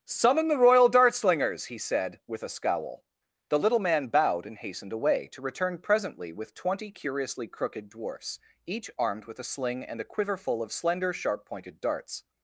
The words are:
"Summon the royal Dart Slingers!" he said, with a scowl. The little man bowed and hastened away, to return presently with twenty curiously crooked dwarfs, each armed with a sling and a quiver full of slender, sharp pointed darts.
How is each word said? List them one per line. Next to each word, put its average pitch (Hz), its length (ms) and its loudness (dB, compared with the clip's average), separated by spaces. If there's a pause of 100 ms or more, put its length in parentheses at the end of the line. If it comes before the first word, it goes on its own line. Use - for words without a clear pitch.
"Summon 294 420 2
the 311 100 2
royal 247 320 10
Dart 247 240 6
Slingers!" 139 520 0
he 120 120 -12
said, 95 500 -2
with 113 160 -6
a 98 60 -8
scowl. 80 540 -4 (460)
The 147 100 2
little 220 220 2
man 160 280 0
bowed 117 380 2
and 107 120 -12
hastened 98 340 -10
away, 135 400 0
to 131 100 -16
return 180 380 -4
presently 180 520 -2
with 110 220 -10
twenty 196 380 -6
curiously 131 560 -6
crooked 107 420 -6
dwarfs, 107 500 -10 (260)
each 214 320 -8
armed 107 280 -2
with 113 140 -12
a 123 40 -10
sling 127 400 -4
and 113 160 -8
a 110 40 -4
quiver 196 340 -4
full 117 240 -2
of 107 100 -6
slender, 180 400 -2
sharp 107 340 -4
pointed 92 340 -12
darts. - 440 -6 (200)